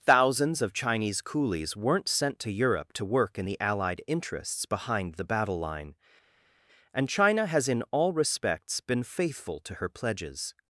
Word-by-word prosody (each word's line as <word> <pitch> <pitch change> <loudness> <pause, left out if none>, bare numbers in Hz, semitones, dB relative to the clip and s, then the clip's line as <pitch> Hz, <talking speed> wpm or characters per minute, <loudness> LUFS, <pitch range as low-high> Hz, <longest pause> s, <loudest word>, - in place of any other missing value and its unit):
Thousands 135 +5 +6
of - - -1
Chinese 110 -5 0
coolies 95 - -2
weren't 135 - +2
sent 140 -2 +2
to 110 - -4
Europe 125 +6 +1
to 100 - -4
work 125 +7 +1
in 95 - -4
the 100 +1 -5
Allied 100 -3 0
interests 160 +3 -3
behind 90 -5 -3
the - - -5
battle 110 -5 -1
line, 75 -3 -7 1.0
and 130 0 0
China 210 +5 +5
has 150 -5 +2
in 120 -2 +1
all 165 +7 +3
respects 155 -3 +1
been 125 0 -1
faithful 165 +3 -4
to - - -11
her - - -5
pledges. 70 - -5
125 Hz, 160 wpm, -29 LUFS, 100-145 Hz, 1.0 s, Thousands